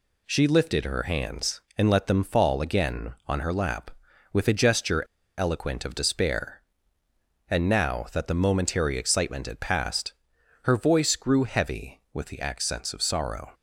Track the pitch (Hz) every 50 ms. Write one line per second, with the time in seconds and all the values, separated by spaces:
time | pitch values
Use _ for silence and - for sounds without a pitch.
0 | _ _ _ _ _ - - 143 147 143 151 165 156 - - 76 67 67 67 62
1 | 58 - 85 73 62 55 - - - - - - _ _ _ - 104 107 101 98
2 | - - 98 98 98 - - 117 98 73 67 67 78 82 - 101 82 65 60 58
3 | 55 57 58 _ _ - 71 71 71 80 90 98 98 78 58 52 - - - -
4 | _ _ _ _ _ _ - 101 - - 110 101 120 117 113 - - - 85 78
5 | - _ _ _ _ _ _ - 92 85 82 - - 73 67 65 - 67 65 -
6 | 69 - - - 95 78 62 - - - - - _ _ _ _ _ _ _ _
7 | _ _ _ _ _ _ _ _ _ _ 101 87 85 92 110 107 85 67 62 60
8 | 57 - - 80 - - 82 85 92 98 98 95 90 - - 92 80 73 67 64
9 | - - - 95 - - - 69 64 64 65 - - - 95 82 62 - - -
10 | - - _ _ _ _ _ _ _ _ _ _ _ - 127 117 - 147 165 160
11 | 151 - - - - 127 135 135 131 117 - 110 95 - 65 57 - 64 - _
12 | _ _ _ - 69 - - - 69 71 69 - - - - 62 - - - -
13 | - - 92 85 71 62 53 - - - - _